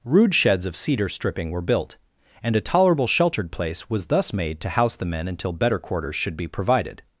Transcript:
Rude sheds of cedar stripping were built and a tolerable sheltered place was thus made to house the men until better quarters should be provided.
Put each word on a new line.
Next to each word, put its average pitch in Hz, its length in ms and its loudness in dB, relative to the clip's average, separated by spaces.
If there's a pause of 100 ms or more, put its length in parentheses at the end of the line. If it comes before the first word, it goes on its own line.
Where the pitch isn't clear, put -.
Rude 185 300 6
sheds 95 320 4
of 90 100 -4
cedar 104 340 0
stripping - 420 -4
were 87 100 -4
built 87 360 -2 (460)
and 113 120 0
a 107 60 4
tolerable 170 460 4
sheltered 110 440 0
place - 380 -6
was 104 180 -2
thus 180 260 0
made 80 280 -4
to 98 80 -4
house 120 260 0
the - 100 -8
men 82 220 -4
until 92 260 -6
better 110 260 0
quarters 78 360 -6
should 87 200 -4
be 82 120 -6
provided. 101 540 -2 (200)